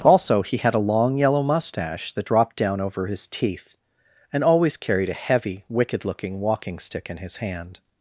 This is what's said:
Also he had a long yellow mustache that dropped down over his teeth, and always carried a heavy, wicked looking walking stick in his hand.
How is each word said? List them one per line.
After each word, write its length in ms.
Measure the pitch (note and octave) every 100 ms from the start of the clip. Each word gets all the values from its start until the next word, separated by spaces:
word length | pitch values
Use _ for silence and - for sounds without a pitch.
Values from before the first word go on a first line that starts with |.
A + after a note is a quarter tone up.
Also 380 | D3+ F#3 - G#2
he 160 | F#2+ A#2+
had 160 | A#2+
a 60 | A2
long 380 | G#2 A2 B2 C#3
yellow 260 | C#3 C#3+
mustache 680 | C#3 D#3+ - - E2 D#2+ -
that 120 | -
dropped 320 | - A2+ A2+ -
down 240 | G#2 G2
over 260 | G2 F#2+ F#2
his 220 | G2 -
teeth, 480 | - A2+ F2+ - - _ _ _ _ _
and 120 | C#3+
always 340 | D3 E3 E3 -
carried 320 | - F#2+ F#2
a 40 |
heavy, 520 | E2+ - B2+ G#2+ F#2+ _
wicked 360 | A#2 A#2+ A#2+
looking 340 | G2 - F#2+ F#2+
walking 400 | G#2 G#2+ - E2+
stick 300 | - F2 -
in 80 | F2
his 200 | F#2+ -
hand. 420 | G#2 F2 F2 F2+ _ _